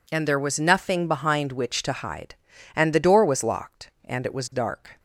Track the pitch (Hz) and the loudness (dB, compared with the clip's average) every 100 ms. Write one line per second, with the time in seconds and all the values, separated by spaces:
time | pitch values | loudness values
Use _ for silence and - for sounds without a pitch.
0 | _ 160 151 139 143 139 160 185 - 180 | _ -4 0 0 0 -2 2 2 2 -2
1 | 170 147 156 147 143 127 120 - - 127 | 0 -2 0 0 -2 -4 -4 -4 -6 -6
2 | 107 78 - - _ - - - 160 156 | -8 -10 -14 -20 _ -20 -10 0 2 4
3 | 175 208 190 131 113 98 - _ - _ | 6 6 6 2 0 -4 -8 _ -20 _
4 | - 127 127 131 123 127 110 - - - | -8 -6 -4 -6 -6 -4 -4 -6 -16 -20